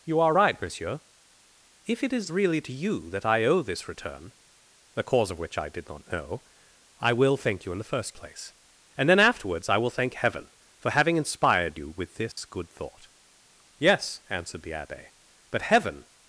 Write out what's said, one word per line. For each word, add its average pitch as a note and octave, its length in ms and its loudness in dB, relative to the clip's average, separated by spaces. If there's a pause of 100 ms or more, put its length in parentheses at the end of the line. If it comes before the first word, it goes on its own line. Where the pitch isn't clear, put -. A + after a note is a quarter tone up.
"You D#3 160 2
are D#3+ 140 6
right, E3+ 300 4
monsieur: F2+ 400 -6 (840)
if A3+ 180 -2
it B3+ 100 -2
is G#3 180 -4
really E3+ 300 2
to B2+ 120 -12
you C3 380 -4
that G2 140 -4
I A2+ 180 4
owe D#3 200 4
this F#2+ 260 -6
return, D2+ 440 -12 (640)
the B2+ 80 -2
cause A2+ 260 2
of E2+ 100 -8
which E2 200 -6
I D2+ 100 -6
did E2 200 -12
not D2+ 200 -16
know, E2+ 340 -6 (580)
I A#2 120 2
will C3+ 240 4
thank G#2 280 -2
you F2+ 80 -6
in F#2 60 -4
the A2 60 -8
first - 300 -6
place; - 380 -16 (440)
and C3+ 120 2
then F#3+ 100 8
afterwards G#2+ 500 2
I G2+ 80 4
will A#2+ 140 2
thank B2+ 240 -2
Heaven - 360 -2 (280)
for A#2+ 120 -2
having E3 260 4
inspired F#2 640 2
you D2+ 140 -10
with F2 260 -8
this - 280 -6
good - 240 -10
thought." - 380 -12 (720)
"Yes," - 500 2
answered E2+ 340 -8
the D#2+ 100 -10
abbe, - 400 -10 (360)
"but G#2+ 120 -4
Heaven G2 440 0 (240)